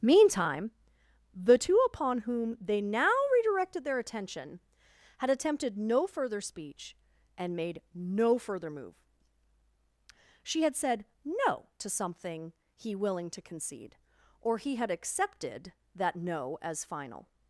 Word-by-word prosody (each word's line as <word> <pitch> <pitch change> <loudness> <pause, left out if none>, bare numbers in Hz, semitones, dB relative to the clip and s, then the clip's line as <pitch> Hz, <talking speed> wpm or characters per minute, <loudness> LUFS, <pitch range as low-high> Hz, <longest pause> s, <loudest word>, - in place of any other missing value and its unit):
Meantime 290 - +7 0.6
the 205 +6 +8
two 370 - +5
upon 260 - 0
whom 230 0 -3
they 205 +2 0
now 205 +3 +4 0.2
redirected 385 -7 +3
their 275 -3 0
attention 195 -7 -8 0.6
had 260 - -2
attempted 270 -3 0
no 230 - +2
further 265 - -4
speech 160 -7 -11 0.4
and 175 -1 -5
made 165 0 -5
no 205 +7 +3
further 195 -8 -7
move. 135 - -13 1.5
She 320 +1 0
had 310 -4 +3
said 245 -7 0 0.2
No 435 +12 0
to 205 - -7
something 175 -4 -5 0.2
he 220 -3 -7
willing 190 -4 -2
to 195 - -11
concede, 165 -2 -9 0.4
or 230 0 0
he 275 +3 -4
had 235 -3 -2
accepted 285 - -3 0.2
that 180 -2 -1
no 170 -6 -5
as 160 -1 -4
final. 140 -5 -11
215 Hz, 130 wpm, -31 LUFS, 175-270 Hz, 1.5 s, the